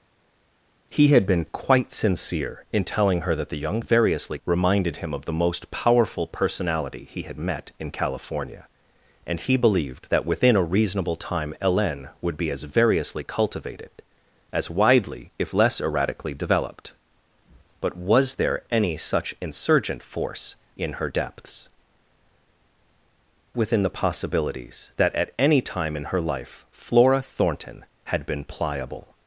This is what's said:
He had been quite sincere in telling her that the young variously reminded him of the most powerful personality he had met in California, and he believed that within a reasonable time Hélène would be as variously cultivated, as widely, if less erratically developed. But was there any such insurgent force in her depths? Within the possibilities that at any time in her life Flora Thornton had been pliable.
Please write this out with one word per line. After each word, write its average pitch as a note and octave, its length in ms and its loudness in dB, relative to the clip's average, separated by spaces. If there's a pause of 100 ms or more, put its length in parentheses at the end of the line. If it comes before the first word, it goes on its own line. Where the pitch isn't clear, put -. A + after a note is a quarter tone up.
(920)
He D3 160 6
had C3 160 6
been F2+ 220 2
quite - 460 0
sincere D#2+ 800 -2
in G2+ 120 0
telling G2 380 2
her E2 140 0
that D2+ 140 -4
the D#2 100 -6
young D2+ 240 -2
variously E2+ 640 2
reminded F2+ 520 2
him D#2 180 -6
of C#2+ 100 -6
the - 80 -4
most E2+ 380 -2
powerful A#2 560 2
personality E2 800 -4
he - 140 -8
had C#2+ 160 -10
met D#2 400 -6
in D#2 140 -8
California, E2 760 -6 (580)
and E2+ 140 -4
he - 180 0
believed F#2 540 0
that D2 160 2
within A2 300 4
a F#2 80 2
reasonable F2+ 500 0
time D#2 480 -4
Hélène F2+ 480 0 (100)
would E2+ 160 -2
be D#2+ 140 -2
as C#2 140 -6
variously F2 580 0
cultivated, - 800 -6 (500)
as E2+ 160 0
widely, G#2 680 2
if - 160 -2
less G#2+ 260 4
erratically D2 540 -2
developed. E2 580 -2 (880)
But - 160 -4
was A2 380 2
there C#2+ 280 0 (100)
any G2+ 240 0
such - 440 -2
insurgent F2 600 0
force - 540 -6 (200)
in D#2 180 -6
her D2+ 140 -4
depths? - 640 -6 (1900)
Within A2 300 2
the F2 120 0
possibilities D2+ 1000 -2
that F2 180 2
at E2+ 240 0
any C#3+ 220 6
time D#2+ 340 -4
in D2 120 -4
her F#2 140 -2
life C#2+ 520 -6
Flora C3 500 4
Thornton C#2 640 -2 (220)
had D#2 200 -2
been D2 160 -4
pliable. C#2+ 720 -6 (120)